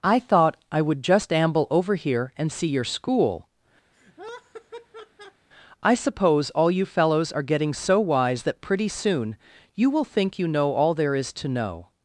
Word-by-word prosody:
"I 210 +6 +4
thought 170 -10 +3
I 155 - +1
would 155 -4 -2
just 190 +6 +3
amble 160 -2 +2
over 185 +5 +1
here 130 -5 -3
and 155 +1 -2
see 170 - -4
your 135 -5 -2
school. 250 - -1 2.3
I 235 - +5
suppose 180 - +1
all 160 +2 +3
you 185 +2 +1
fellows 160 -4 +1
are 150 - -4
getting 150 +1 -1
so 190 - +2
wise 130 - 0
that - - -4
pretty 205 +1 -2
soon 130 - -3 0.4
you 240 +7 +3
will 300 +1 0
think 195 -4 -2
you 175 -3 -2
know 145 -2 0
all 155 +5 +2
there 145 -3 0
is 135 -3 -3
to - - -7
know. 105 -10 -5
160 Hz, 170 wpm, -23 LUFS, 140-190 Hz, 2.3 s, I